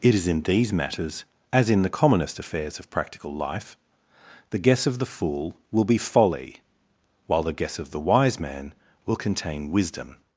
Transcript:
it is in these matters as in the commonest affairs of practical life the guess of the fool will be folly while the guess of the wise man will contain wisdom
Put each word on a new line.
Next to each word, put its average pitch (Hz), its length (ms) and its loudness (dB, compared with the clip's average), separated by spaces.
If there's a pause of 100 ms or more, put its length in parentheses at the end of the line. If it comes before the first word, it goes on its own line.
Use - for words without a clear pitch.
it 123 140 6
is 90 160 2
in 80 140 0
these 101 280 2
matters 78 540 -4 (260)
as 123 180 4
in 101 120 4
the 92 80 0
commonest 104 480 2
affairs 76 400 -8
of - 100 -18
practical - 460 -8
life 73 420 -8 (760)
the 104 80 -4
guess 127 260 4
of 123 140 -2
the 131 60 -2
fool 78 500 -6 (160)
will 107 120 4
be 110 140 4
folly 82 600 2 (680)
while 80 160 2
the 80 100 -2
guess 78 280 -6
of 71 100 -12
the 76 80 -8
wise 120 400 2
man 69 360 -10 (320)
will 90 100 0
contain 78 560 -6
wisdom 78 460 -2 (180)